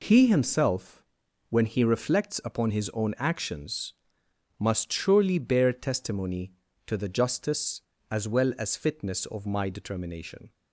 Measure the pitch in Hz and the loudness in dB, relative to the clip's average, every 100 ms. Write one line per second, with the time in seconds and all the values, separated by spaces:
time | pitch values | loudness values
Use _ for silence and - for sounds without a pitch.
0 | - 226 254 185 123 - 131 92 - - | 6 6 8 4 2 2 2 0 -6 -20
1 | _ _ _ _ _ 113 113 - 117 113 | _ _ _ _ _ 2 2 2 2 2
2 | - 190 - - 113 - 113 104 104 113 | 2 0 0 -8 -6 -2 0 0 -2 -2
3 | 110 - 143 170 - 76 73 - - _ | -2 0 -2 -2 -6 -8 -10 -10 -12 _
4 | _ _ _ _ _ _ 110 113 - - | _ _ _ _ _ _ 0 0 -2 -4
5 | - 202 196 180 120 123 127 123 - 127 | 4 4 4 0 2 4 4 2 -4 -4
6 | - 101 92 90 92 _ _ _ - 104 | -4 -4 -2 -4 -6 _ _ _ -6 -4
7 | 101 107 127 - - 147 - - _ _ | -2 0 -2 -2 -4 -4 -4 -10 _ _
8 | _ 110 104 117 131 - 110 - 156 151 | _ -4 0 0 0 -2 -6 -2 -4 -4
9 | 98 92 - 104 101 101 98 92 - 95 | -6 -6 -6 -8 -4 -2 -4 -6 -10 -8
10 | 87 85 78 - - _ _ | -6 -8 -12 -16 -20 _ _